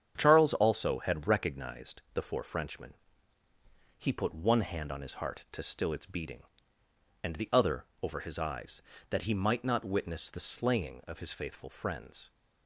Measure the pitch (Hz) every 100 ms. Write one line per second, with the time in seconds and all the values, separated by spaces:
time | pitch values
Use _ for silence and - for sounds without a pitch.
0 | _ - 151 160 151 - 110 107 80 65
1 | - 80 85 107 82 67 64 60 - -
2 | _ - - 69 - 82 73 - 64 -
3 | _ _ _ _ _ _ - - _ _
4 | - - 92 82 92 117 101 85 76 69
5 | 69 - 73 - - - - - 90 76
6 | - 87 76 62 - _ _ _ _ _
7 | _ _ 87 80 110 127 95 64 - _
8 | - 71 85 78 78 64 - - - -
9 | - 95 92 101 101 117 127 120 101 95
10 | - 82 - 90 - - 120 120 71 64
11 | - 85 85 - 71 - 65 - 101 71
12 | 62 - - _ _ _